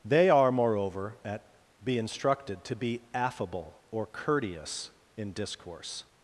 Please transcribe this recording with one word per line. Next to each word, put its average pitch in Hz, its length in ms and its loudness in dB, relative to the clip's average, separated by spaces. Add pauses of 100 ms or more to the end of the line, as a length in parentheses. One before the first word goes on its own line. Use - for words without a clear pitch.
They 156 260 6
are, 139 220 8
moreover, 107 720 0
at 107 300 -8 (280)
be 120 160 0
instructed 110 680 -2
to 123 100 -6
be 117 260 -4 (140)
affable 95 640 -4 (100)
or 110 160 -4
courteous 98 840 -4 (260)
in 101 160 -8
discourse. - 720 -10 (180)